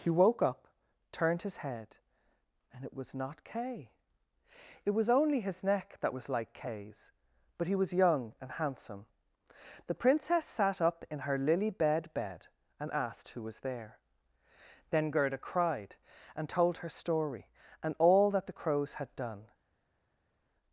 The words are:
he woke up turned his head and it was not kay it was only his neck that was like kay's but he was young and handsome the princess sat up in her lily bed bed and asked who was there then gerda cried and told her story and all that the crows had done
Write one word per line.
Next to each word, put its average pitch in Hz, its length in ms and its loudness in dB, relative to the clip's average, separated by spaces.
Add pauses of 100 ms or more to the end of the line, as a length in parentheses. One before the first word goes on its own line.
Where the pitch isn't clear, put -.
he 170 80 0
woke 185 320 6
up 131 320 -2 (380)
turned 170 320 0
his 202 140 -6
head 117 420 -10 (720)
and 127 100 -14
it 135 100 -10
was 131 200 -8
not 135 300 -8
kay 233 480 -8 (920)
it 202 80 0
was 214 200 2
only 285 300 4
his 185 220 -4
neck 196 380 0
that 135 140 0
was 127 160 -8
like 120 240 -2
kay's 107 580 -10 (460)
but 170 100 -2
he 190 80 2
was 185 260 2
young 143 400 4
and 127 120 -12
handsome 123 540 -6 (840)
the 170 80 -2
princess 311 500 2
sat 196 340 0
up 170 300 2
in 147 100 -8
her 139 160 -2
lily 165 340 2
bed 160 440 0
bed 101 320 -6 (320)
and 151 140 -6
asked 123 380 -4
who 123 120 -10
was 110 180 -8
there 120 380 -8 (920)
then 156 200 2
gerda 139 280 2
cried 151 580 -2 (400)
and 156 120 -4
told 175 300 2
her 170 100 -8
story 156 640 -4 (320)
and 160 160 -4
all 190 320 8
that 196 160 -2
the - 100 -12
crows 147 380 -2
had - 220 -8
done 110 320 -8 (1200)